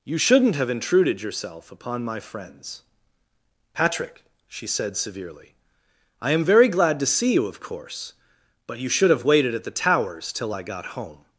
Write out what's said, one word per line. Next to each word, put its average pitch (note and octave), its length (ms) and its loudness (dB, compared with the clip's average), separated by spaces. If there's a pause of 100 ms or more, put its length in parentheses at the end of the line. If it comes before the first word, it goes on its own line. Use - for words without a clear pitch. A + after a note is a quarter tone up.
'You D3+ 140 -4
shouldn't A#3+ 380 4
have C3+ 140 0
intruded B2 520 2
yourself F#2 500 -10
upon A#2+ 320 -8
my A2+ 160 -6
friends. F2+ 640 -14 (880)
Patrick,' - 500 -4 (240)
she - 200 -12
said G#2 300 -4
severely.' F2 580 -10 (680)
I B2 100 -2
am E3 120 2
very G#3+ 240 8
glad F3 320 2
to C#3 60 0
see B3 280 0
you, C#3 140 2
of F#2 120 -10
course; - 540 -12 (540)
but A#2 120 -10
you C3 100 -4
should F#3+ 200 4
have B2+ 160 4
waited C3+ 300 4
at A2+ 80 -6
the - 80 -8
Towers G#2+ 600 0
till G#2+ 220 -6
I F#2+ 100 -6
got F2+ 260 -10
home.' D#2 380 -12 (120)